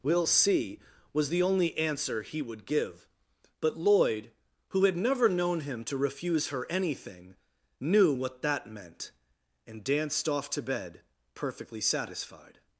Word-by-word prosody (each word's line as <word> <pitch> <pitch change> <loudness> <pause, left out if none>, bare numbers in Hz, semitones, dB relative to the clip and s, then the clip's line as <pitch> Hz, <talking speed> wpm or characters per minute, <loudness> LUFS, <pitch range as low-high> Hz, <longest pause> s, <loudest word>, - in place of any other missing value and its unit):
"We'll 170 +5 +3
see," 330 - +5 0.3
was 150 -1 +1
the 175 +2 +2
only 180 -3 +2
answer 150 -8 -1
he 155 +8 -6
would 115 -6 -9
give, 150 - -2 0.5
but 155 +1 0
Lloyd, 140 - +3 0.4
who 190 0 +3
had 190 -3 +3
never 240 +4 +3
known 175 -2 0
him 130 -6 -6
to 135 - -3
refuse 145 +4 -1
her 130 -3 -4
anything, 130 - -4 0.5
knew 175 +1 +5
what 130 -1 -4
that 145 -6 -1
meant, 90 -6 -12 0.5
and 110 -2 -14
danced 150 +2 0
off 145 -1 -1
to - - -2
bed - - -5 0.3
perfectly - - -7
satisfied. - - -3
150 Hz, 145 wpm, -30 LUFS, 130-175 Hz, 0.5 s, see